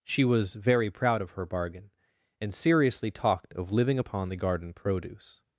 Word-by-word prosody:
She 140 - +2
was 115 -7 +2
very 115 0 +3
proud 115 +1 +1
of 90 -2 -8
her 95 - -7
bargain, 90 +3 -6 0.5
and 105 -2 -6
seriously 135 - +3
talked - - -1
of 90 +1 -7
living 120 +4 +3
upon 100 -6 -3
the 95 - -6
garden 90 -2 -3
produce. 95 -2 -6
100 Hz, 170 wpm, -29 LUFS, 90-120 Hz, 0.5 s, very